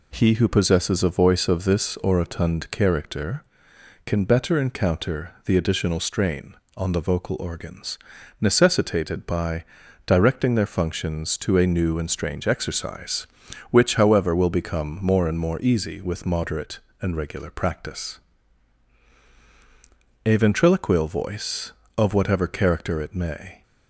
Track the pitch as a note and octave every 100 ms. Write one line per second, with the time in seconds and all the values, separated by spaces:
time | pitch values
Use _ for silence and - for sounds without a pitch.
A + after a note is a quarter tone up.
0 | _ - A2+ A2 A2+ G#2+ F#2 F#2 - F2+
1 | F2+ E2+ F2+ F2+ - E2+ F#2+ G2+ - -
2 | G2 F#2 E2+ - E2+ E2 - - G2 D#2+
3 | - - D2+ C#3+ _ _ _ - - _
4 | - G#2 F#2 B2 - D#3+ C3 - F#2+ E2
5 | - D#2 E2+ - - F#2 F2 F#2+ F2+ E2
6 | - - F#2+ C#2+ - - _ - F#2+ F2
7 | D#2+ F2+ - F#2+ F2 E2+ - - - -
8 | - - - _ G#2+ - F3 - - E2+
9 | D#2 F2+ - E2+ E2 E2 - - - _
10 | - F#2 A2 C3 C3 A#2 G2+ - E2 -
11 | E2 D#2 D#2 - - F#2 F2+ E2+ E2 E2
12 | E2 - D#2 D2 - A#2+ - - - -
13 | - - - _ - - - A#2+ A#2+ -
14 | G#2+ G#2+ F2+ F2 F2+ F2 - E2 D2+ E2
15 | F#2 F#2+ E2+ E2 E2 D#2+ B2+ A#2 E2 F2
16 | F#2 E2+ - E2+ E2+ D#2 - - _ _
17 | F#2+ D#2+ D2+ C#2+ D2 - F2+ D#2 - -
18 | - - _ _ _ _ _ _ _ _
19 | _ _ _ _ _ _ _ _ _ _
20 | _ _ A2 A2 G#2+ G#2 E3+ F#3+ - F2
21 | D#2 F2 - G#2 - - - _ _ -
22 | G#2 G2+ F#2+ F#2+ F2 - F#2+ E2 - D#2+
23 | D2+ F2+ E2+ D2 - - _ _